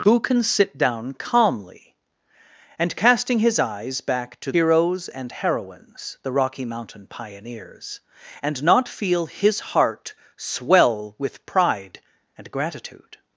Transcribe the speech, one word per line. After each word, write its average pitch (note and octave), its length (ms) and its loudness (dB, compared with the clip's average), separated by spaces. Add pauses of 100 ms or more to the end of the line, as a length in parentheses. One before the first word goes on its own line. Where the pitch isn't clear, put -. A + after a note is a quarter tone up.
Who A3+ 160 6
can A#3+ 220 0
sit - 380 0
down B2 340 0
calmly, A#2 800 0 (840)
and, E3+ 160 -2
casting A#3+ 420 2
his A3 220 2
eyes A#2 420 -4
back B2 380 -4
to - 160 -6
heroes E3+ 540 2
and B2+ 240 -10
heroines G#2+ 880 -6
the C3 80 -4
Rocky C3 340 -2
Mountain A2+ 440 -10
pioneers G#2 920 -14 (420)
and C#3+ 220 -4
not G3 240 4
feel F3 400 -2
his - 480 -2
heart B2 400 0 (220)
swell B2 840 2
with - 260 -6
pride A2 540 -2 (380)
and A2 160 -16
gratitude! - 680 -8 (180)